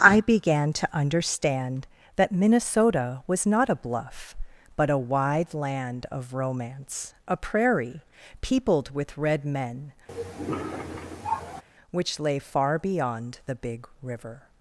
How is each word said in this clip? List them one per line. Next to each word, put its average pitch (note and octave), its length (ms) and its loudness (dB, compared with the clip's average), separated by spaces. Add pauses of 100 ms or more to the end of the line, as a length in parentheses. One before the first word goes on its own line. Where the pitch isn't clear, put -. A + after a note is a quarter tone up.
I G3+ 180 10
began D#3 520 2
to - 200 -2
understand C#3+ 920 0 (300)
that F#3+ 160 4
"Minnesota" G3 960 4
was F3+ 180 0
not A3 240 4
a F#3 60 2
bluff - 600 -8 (400)
but D3 140 2
a D3 80 2
wide C#3 560 0
land C3+ 580 -6
of B2+ 220 -8
romance, C3 800 -6 (140)
a F3+ 100 -2
prairie, G#3 640 0 (400)
peopled F3+ 540 2
with C#3+ 200 -4
red D3 300 0
men, C3+ 480 -6 (2000)
which F3 300 -4
lay D3 180 2
far C#3+ 400 0
beyond B2+ 680 -2
the C3 100 -4
big A#2+ 320 -8 (140)
river. A#2+ 400 -10 (180)